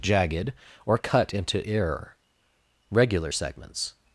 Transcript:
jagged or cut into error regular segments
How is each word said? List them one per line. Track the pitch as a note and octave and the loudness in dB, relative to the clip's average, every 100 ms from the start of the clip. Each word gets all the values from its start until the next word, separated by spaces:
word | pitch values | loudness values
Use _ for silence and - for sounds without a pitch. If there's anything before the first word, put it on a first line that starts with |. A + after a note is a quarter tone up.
jagged | E2+ G2+ F2 E2 G#2 - - - | 2 2 2 -2 -4 -8 -20 -10
or | - | 0
cut | A#2 - B2+ - | 0 4 2 2
into | G2+ F#2+ G2+ G#2+ | -2 -2 -4 -2
error | G#2+ E2+ C#2+ - _ _ _ _ _ _ _ _ | 0 0 -2 -8 _ _ _ _ _ _ _ _
regular | G#2 B2 F#2+ D#2 | 4 4 2 -2
segments | - C#2 C#2 C2+ - - _ _ | -4 -6 -8 -14 -10 -10 _ _